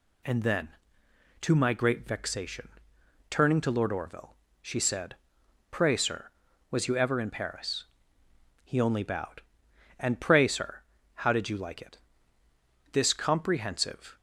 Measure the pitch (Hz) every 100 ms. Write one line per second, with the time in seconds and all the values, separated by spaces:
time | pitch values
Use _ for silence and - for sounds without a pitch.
0 | _ _ - 120 110 98 80 - _ _
1 | _ _ _ _ - 156 123 113 117 120
2 | - 110 - 104 90 - - - _ _
3 | _ _ _ - 151 160 147 120 113 98
4 | 80 - - _ _ _ - 117 - 98
5 | 87 - _ _ _ _ _ - 165 117
6 | - - - _ _ _ _ 127 120 127
7 | 127 127 110 - 92 - - - - _
8 | _ _ _ _ _ _ _ 131 117 110
9 | 98 87 - - _ _ _ _ - -
10 | 127 117 - 156 131 - - - _ _
11 | _ - 123 117 101 104 90 82 - -
12 | _ _ _ _ _ _ _ _ _ 139
13 | 135 - - 160 175 160 107 85 - -
14 | - -